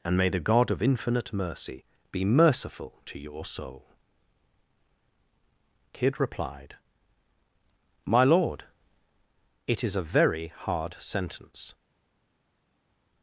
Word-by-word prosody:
And 90 +1 0
may 95 0 +4
the 95 - -1
God 115 +8 +3
of - - -2
infinite 120 -1 0
mercy 90 -9 -5 0.3
be 95 +1 -2
merciful 140 +7 +3
to - - -10
your 75 +2 -11
soul." - - -7 2.0
Kidd - - 0
replied, 70 +1 -5 1.3
"My 120 +5 +5
lord, 165 +6 +3 1.0
it 120 +1 0
is 105 -4 0
a 95 - 0
very 80 0 +2
hard 80 +2 -5
sentence. 95 -4 -5
95 Hz, 100 wpm, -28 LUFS, 80-120 Hz, 2.0 s, My